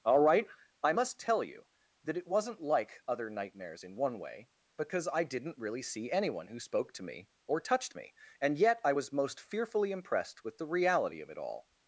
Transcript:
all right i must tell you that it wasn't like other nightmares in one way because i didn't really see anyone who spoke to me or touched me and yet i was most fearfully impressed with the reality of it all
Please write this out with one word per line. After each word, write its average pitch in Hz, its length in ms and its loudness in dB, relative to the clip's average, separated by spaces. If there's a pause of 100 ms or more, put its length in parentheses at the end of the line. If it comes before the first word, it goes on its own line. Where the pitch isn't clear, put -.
all 127 160 6
right 160 280 6 (360)
i 156 100 4
must - 280 0
tell 208 240 0
you - 220 -12 (380)
that 156 120 -4
it 175 100 -6
wasn't 202 360 0
like 143 460 0
other 117 220 -2
nightmares 98 540 -8
in 92 120 -14
one 123 220 0
way 73 320 -12 (280)
because 165 340 -4
i 165 120 0
didn't 131 340 -6
really 113 240 -4
see 117 280 -8
anyone 127 380 -2
who 117 120 -12
spoke - 340 -2
to - 80 -12
me 85 280 -12 (180)
or 156 120 2
touched - 360 -2
me - 180 -14 (260)
and 143 200 2
yet 226 260 6
i 143 80 6
was 139 220 0
most 139 280 0
fearfully 208 520 -2
impressed 123 520 -2
with 110 140 -8
the 160 80 -4
reality 156 540 2
of 73 100 -12
it 78 80 -10
all 58 300 -8 (200)